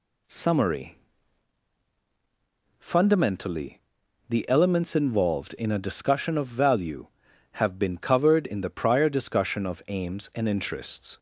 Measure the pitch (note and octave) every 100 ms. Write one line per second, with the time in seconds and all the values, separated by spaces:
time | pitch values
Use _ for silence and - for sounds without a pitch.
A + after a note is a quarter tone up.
0 | _ _ _ - E3+ D#3+ G2 D2 B1+ -
1 | _ _ _ _ _ _ _ _ _ _
2 | _ _ _ _ _ _ _ _ - E3+
3 | G3+ G3 A#2+ F#2 F#2+ E2 C#2 - _ _
4 | _ _ - A#2 - C3+ F3+ F3 E3 D#3+
5 | C#3+ G#2+ F2+ D2+ C#2+ - A2 G#2 G2 -
6 | - C#3 - D#3 C3 A#2 C#3 A#2+ E2 C#2
7 | - _ _ _ _ - G#2+ F#2 F#2+ F2
8 | - C3 D3+ D#3+ D3 G#2 F#2 - A#2 B2+
9 | D#3 C#3 - G#2+ F#2+ G#2 F#2+ E2+ - G2
10 | F2 G2 - - A2+ G2+ - C#2+ - -
11 | - -